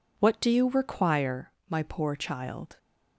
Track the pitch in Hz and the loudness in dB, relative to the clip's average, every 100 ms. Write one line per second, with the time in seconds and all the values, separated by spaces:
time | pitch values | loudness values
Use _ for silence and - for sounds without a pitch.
0 | _ _ 214 220 240 240 254 269 269 - | _ _ 2 4 2 2 2 0 -2 0
1 | 175 151 135 127 165 _ _ 160 151 - | 2 2 0 -4 -10 _ _ -4 -4 -4
2 | 151 147 - 131 127 117 - - _ _ | -4 -4 -8 -8 -8 -10 -12 -18 _ _
3 | _ | _